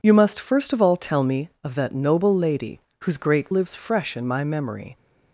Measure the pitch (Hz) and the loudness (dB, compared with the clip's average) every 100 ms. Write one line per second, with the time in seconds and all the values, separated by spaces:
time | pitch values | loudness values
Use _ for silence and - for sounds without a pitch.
0 | 214 214 208 - - 269 - 240 190 180 | 8 6 6 0 -2 -2 0 2 2 2
1 | - 147 131 135 160 _ 143 127 131 135 | 0 0 0 -2 -6 _ -8 -4 -4 -2
2 | 143 170 202 190 165 143 113 - _ _ | 0 2 2 2 0 -2 -6 -12 _ _
3 | - 151 151 151 - 190 185 - - 226 | -6 -4 0 0 0 -2 -2 -8 -4 -4
4 | 143 120 123 131 147 156 131 104 - - | -4 -6 -4 -4 -4 -4 -6 -8 -12 -18
5 | _ _ _ | _ _ _